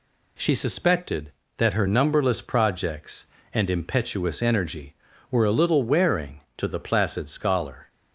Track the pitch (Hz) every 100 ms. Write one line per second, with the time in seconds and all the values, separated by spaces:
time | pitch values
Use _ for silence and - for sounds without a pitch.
0 | _ _ _ - - 131 123 - 175 180
1 | - 82 73 _ _ - 110 95 98 107
2 | 151 147 131 110 - 120 110 90 87 78
3 | - - - _ _ 117 95 90 80 127
4 | 117 101 87 78 120 113 85 76 71 _
5 | _ - _ 123 107 117 170 156 113 156
6 | 185 90 73 73 _ - 98 85 - 110
7 | 92 - 78 - 104 92 73 65 - _
8 | _